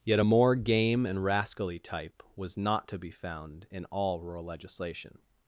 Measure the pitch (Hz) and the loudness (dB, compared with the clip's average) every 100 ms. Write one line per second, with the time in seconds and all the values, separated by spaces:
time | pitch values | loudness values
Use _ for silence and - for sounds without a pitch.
0 | - 107 107 113 127 127 110 113 113 120 | 4 4 6 8 6 4 4 4 4 2
1 | 117 95 95 101 104 - 95 87 - 85 | 0 0 2 0 0 -4 -6 -6 -8 -8
2 | 78 _ - - 92 101 104 107 - 95 | -8 _ -20 -10 -8 -2 0 0 -4 -10
3 | 87 - 90 80 78 78 104 95 85 98 | -10 -10 -10 -10 -12 -16 -14 -12 -8 -2
4 | 98 87 87 85 85 82 92 - 87 - | -2 -2 -6 -10 -10 -12 -12 -8 -8 -8
5 | - - _ _ | -14 -20 _ _